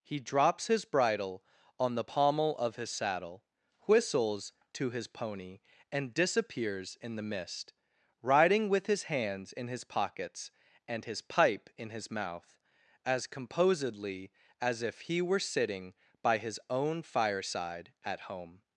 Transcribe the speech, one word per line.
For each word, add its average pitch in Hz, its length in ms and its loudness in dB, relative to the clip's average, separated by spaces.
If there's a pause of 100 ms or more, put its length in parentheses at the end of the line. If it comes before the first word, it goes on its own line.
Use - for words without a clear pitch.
He 147 160 -6
drops 139 480 2
his 226 180 2
bridle 101 580 2 (360)
on 123 160 2
the 113 80 0
pommel 147 560 2
of 117 180 0
his 117 160 -6
saddle, 90 520 -4 (440)
whistles 123 640 2 (200)
to 127 180 -2
his 117 160 -6
pony, 98 520 -10 (320)
and 135 240 -4
disappears 120 880 0
in 117 140 -8
the 107 80 -4
mist; 104 500 -6 (500)
riding 170 460 6
with 190 180 2
his 208 160 0
hands 101 500 -4
in 123 140 -8
his 123 180 -8
pockets, - 680 -4 (360)
and 113 180 -6
his 110 160 -8
pipe 135 560 2
in 113 120 -10
his 110 220 -10
mouth, 92 460 -6 (480)
as 127 220 0
composedly 120 1040 -2 (280)
as 120 220 -2
if 110 200 -4
he 170 200 -2
were 185 180 2
sitting 98 540 -2 (280)
by 113 160 4
his 107 220 -6 (100)
own 151 320 0
fireside 95 920 -2 (100)
at 95 180 -6
home. 90 400 -12 (140)